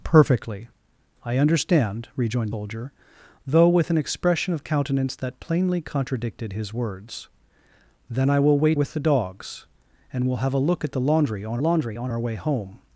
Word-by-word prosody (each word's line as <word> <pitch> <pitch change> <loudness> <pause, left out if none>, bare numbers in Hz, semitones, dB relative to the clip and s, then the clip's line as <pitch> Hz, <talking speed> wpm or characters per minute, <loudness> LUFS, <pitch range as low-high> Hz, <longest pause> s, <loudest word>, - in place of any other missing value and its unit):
"Perfectly. 120 -8 +4 0.5
I 120 +1 -2
understand," 140 - +2
rejoined 115 -3 -2
soldier, 115 +4 -7 0.5
though 165 +5 +6
with 175 -1 +3
an 165 - +3
expression 175 +3 0
of 150 - -8
countenance 135 -3 -1
that 130 -1 -7
plainly 180 +1 0
contradicted 120 -6 -4
his 105 0 -6
words. 110 -2 -7 0.8
"Then 130 +3 +1
I 140 - +4
will 145 0 +5
wait 155 0 +3
with 145 -2 -1
the 155 - -4
dogs; 130 -11 -1 0.5
and 125 -1 -1
we'll 125 -2 -2
have 135 0 0
a 135 +1 +1
look 175 -1 0
at 150 - -2
the 130 - -3
laundry 135 -7 +1
on 115 +3 -4
laundry 145 -6 0
on 125 +1 -5
our 115 0 -3
way 115 -1 -3
home." 110 -7 -4
130 Hz, 170 wpm, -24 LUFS, 115-155 Hz, 0.8 s, though